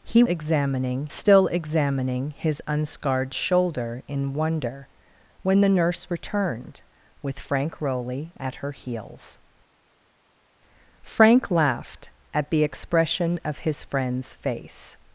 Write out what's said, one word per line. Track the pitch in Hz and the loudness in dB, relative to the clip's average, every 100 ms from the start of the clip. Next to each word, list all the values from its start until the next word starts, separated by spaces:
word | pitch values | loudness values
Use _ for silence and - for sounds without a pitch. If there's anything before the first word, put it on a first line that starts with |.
He | - 233 | 4 4
examining | 240 170 151 151 139 131 127 127 147 | 4 2 0 2 2 0 -2 -4 -4
still | - - 196 190 | 0 6 6 6
examining | 175 156 156 143 135 131 127 139 | -2 0 0 2 0 0 -2 -4
his | - 160 147 | -2 -2 -2
unscarred | - 151 151 - 143 131 131 | -2 -2 -2 -2 0 0 -2
shoulder | - - 180 180 135 117 120 - | -4 0 2 2 -2 -6 -6 -6
in | 139 139 | -4 -2
wonder, | 139 156 160 123 135 - _ _ _ _ _ | -2 -2 -2 -4 -8 -18 _ _ _ _ _
when | 185 196 | 2 4
the | 196 | 6
nurse | 190 170 175 - | 4 2 0 -6
returned, | 170 - 208 190 117 - - - _ _ _ | -8 -4 -2 -2 -4 -10 -18 -20 _ _ _
with | 139 - | -8 -8
Frank | - 135 151 - | -4 -2 -2 -4
Rowley | 147 127 123 127 165 - | -4 -2 -4 -6 -8 -8
at | 131 | -8
her | - 143 | -6 -10
heels. | 139 - 117 - - - - _ _ _ _ _ _ _ _ _ _ _ _ _ _ - _ | -8 -8 -8 -8 -14 -16 -18 _ _ _ _ _ _ _ _ _ _ _ _ _ _ -20 _
Frank | - - 220 247 - | -14 6 8 8 4
laughed | 170 147 120 - - - _ _ | 2 2 0 -6 -18 -20 _ _
at | 147 143 | -4 0
the | 156 | 2
expression | 151 - - 165 160 - 170 175 | 2 -2 0 2 2 0 0 0
of | - 143 | -4 -4
his | 160 147 | -4 -4
friend's | - 139 127 127 - | -4 -2 -2 -2 -6
face. | - 139 120 - - - - - | -6 -6 -6 -8 -8 -8 -10 -20